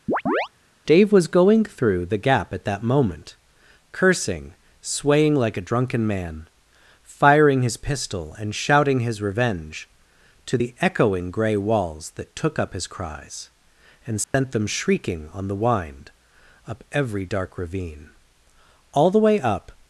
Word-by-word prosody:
Dave 200 +7 +6
was 190 -5 +7
going 200 +6 +5
through 110 - -1
the 110 +5 -2
Gap 135 +6 +1
at - - -9
that 100 +1 -5
moment, 120 -4 -1 0.6
cursing, 110 - 0 0.3
swaying 150 +1 +2
like 115 -6 0
a - - -5
drunken 120 +4 -2
man, 85 -6 -6 0.5
firing 145 -2 +5
his 120 -2 -1
pistol 125 - -6
and 105 -1 -7
shouting 145 +1 +3
his 115 -3 -4
revenge 100 -7 -3 0.6
to 130 - -1
the 120 0 -2
echoing 95 - +1
gray 110 +3 -1
walls 100 -7 -2
that - - -14
took - - -3
up - - -3
his - - -6
cries - - -12 0.6
and 110 -2 -5
sent 135 +4 -1
them 110 -2 -1
shrieking 100 - -2
on 95 0 -8
the 100 - -5
wind 95 - -2 0.6
up - - -13
every 110 -10 -3
dark 95 -1 -6
ravine. 85 -4 -10 0.8
All 150 +6 +4
the 220 - +5
way 215 -1 +4
up - - -3
115 Hz, 140 wpm, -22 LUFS, 95-145 Hz, 0.8 s, was